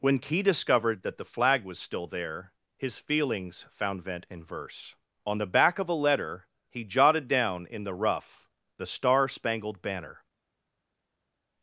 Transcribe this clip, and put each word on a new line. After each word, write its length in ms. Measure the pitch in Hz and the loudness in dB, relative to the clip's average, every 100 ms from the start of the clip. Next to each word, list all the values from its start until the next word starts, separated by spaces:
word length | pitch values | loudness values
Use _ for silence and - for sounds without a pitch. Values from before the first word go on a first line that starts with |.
When 160 | 135 139 | 4 2
Key 240 | - 170 | 0 0
discovered 640 | 196 170 - 123 113 107 | 2 0 4 4 4 0
that 160 | 101 92 | -6 -8
the 80 | 95 | -10
flag 360 | - 123 135 95 | 2 2 2 -2
was 120 | 87 | -12
still 280 | - 98 85 | -8 -8 -6
there 480 | 90 82 80 92 _ _ _ | -6 -6 -8 -12 _ _ _
his 200 | 135 - | -8 -8
feelings 680 | - 151 139 104 90 - - | -4 0 0 -2 -4 -12 -20
found 320 | - 101 95 | -4 -2 -2
vent 240 | 87 87 - | -6 -8 -8
in 120 | 87 | -14
verse. 540 | 80 85 71 - - - _ _ - | -10 -10 -10 -14 -18 -20 _ _ -4
On 100 | 104 | -2
the 100 | 98 | 2
back 320 | 127 156 180 | 4 4 2
of 120 | 170 | -2
a 40 | |
letter 540 | 160 143 135 80 90 _ _ _ | 2 2 2 -2 -8 _ _ _
he 160 | 123 104 | -12 -2
jotted 420 | 110 143 156 131 | 6 6 4 0
down 380 | 131 110 90 87 | 2 2 -2 -6
in 180 | 110 | -8
the 80 | 101 | -6
rough 560 | 92 107 82 - - _ _ _ - | 0 0 0 -4 -20 _ _ _ -10
"The 80 | 92 | -8
Star 420 | - 127 131 131 | -2 4 4 2
Spangled 540 | - 117 113 104 98 | -2 -4 -2 -4 -6
Banner." 420 | 101 95 73 80 _ _ _ _ _ _ _ _ _ _ _ _ _ _ | -6 -6 -8 -16 _ _ _ _ _ _ _ _ _ _ _ _ _ _